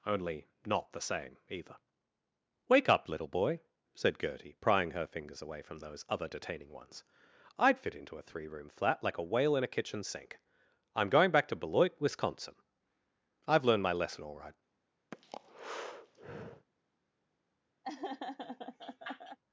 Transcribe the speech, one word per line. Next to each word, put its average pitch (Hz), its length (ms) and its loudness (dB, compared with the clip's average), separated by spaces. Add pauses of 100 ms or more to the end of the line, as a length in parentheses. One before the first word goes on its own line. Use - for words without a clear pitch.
Only 87 420 -2 (180)
not 101 280 0
the 90 80 -8
same, 73 360 -6 (100)
either." 90 300 -12 (880)
"Wake 269 220 6
up, - 180 6
little 78 200 -4
boy," 117 320 2 (340)
said - 260 2
Gertie, 73 420 -6
prying 95 300 4
her 85 140 -2
fingers 73 360 -10
away 76 200 -10
from 80 160 -12
those 76 320 -12
other 82 180 -2
detaining 76 440 -10
ones. - 320 -18 (540)
"I'd 269 220 6
fit - 160 -4
into 73 220 -12
a 78 60 -12
three 78 240 -8
room 76 220 -10
flat - 340 0
like 104 160 -2
a 85 100 -6
whale 139 260 2
in 131 80 2
a 120 100 -6
kitchen 107 300 -4
sink. - 360 -12 (560)
I'm 104 140 2
going 170 220 6
back 151 180 4
to - 60 -2
Beloit, 104 440 2
Wisconsin. - 560 -2 (920)
I've 147 180 4
learned 110 180 6
my 90 100 4
lesson 87 300 -2
all 76 140 -12
right. 73 180 -14 (4000)